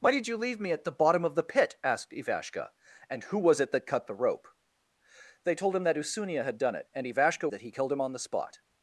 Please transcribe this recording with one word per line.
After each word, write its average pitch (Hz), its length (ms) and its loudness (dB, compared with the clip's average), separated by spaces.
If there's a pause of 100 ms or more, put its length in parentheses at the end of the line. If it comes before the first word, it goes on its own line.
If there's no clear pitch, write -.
"Why - 80 6
did 254 180 0
you 233 80 -2
leave 226 240 -4
me 196 120 -4
at 165 120 -2
the 170 80 -4
bottom 165 320 4
of 151 120 -2
the 160 80 2
pit?" - 400 2
asked 127 280 -2
Ivashka; 90 600 -6 (360)
"and 131 180 -8
who 196 120 -4
was 170 220 6
it 135 120 0
that 131 140 0
cut - 220 -2
the 101 80 -8
rope?" 107 320 -2 (960)
They 175 100 0
told 185 220 0
him 185 80 0
that 165 120 4
Usunia 160 480 -4
had 127 140 -4
done 123 160 0
it, 80 180 -8
and 131 140 -6
Ivashka 139 420 2
that 101 140 -6
he 117 100 -12
killed 135 220 -2
him 139 100 0
on 131 120 -2
the 123 40 -10
spot. - 400 -4 (240)